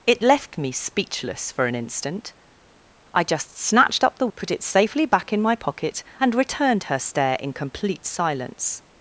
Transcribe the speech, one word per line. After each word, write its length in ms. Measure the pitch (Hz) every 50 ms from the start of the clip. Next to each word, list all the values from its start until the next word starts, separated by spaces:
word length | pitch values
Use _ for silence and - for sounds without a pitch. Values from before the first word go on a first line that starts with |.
| _
It 140 | 233 240 233
left 360 | 214 247 285 277 - - -
me 140 | - 143 131
speechless 800 | 127 - - - - 214 190 - - - - 117 - - - -
for 160 | - - 127
an 80 | 120 123
instant. 580 | 120 117 117 - - - 139 165 214 - - - - - - _ _ _ - _ _ _ - _ _ _ - -
I 100 | 185 175
just 340 | - 165 147 - - - -
snatched 440 | - - 214 233 - - - - 254
up 140 | 262 -
the 100 | - 262 220 -
put 140 | - - -
it 140 | - - -
safely 420 | - - 190 208 214 - 285 311
back 260 | 269 - 185 - -
in 100 | 214 208
my 140 | 214 220 240
pocket 460 | - - 147 - - - 151 - - - - - -
and 160 | 269 254 220
returned 500 | 247 269 - - - 294 269 240 190 -
her 140 | - 143 -
stare 380 | - - - 147 139 131 131 -
in 120 | - 139
complete 520 | 131 - 147 139 - - - 202 175 - -
silence. 760 | - - - 175 160 147 131 123 - - - - - - - - _ _ -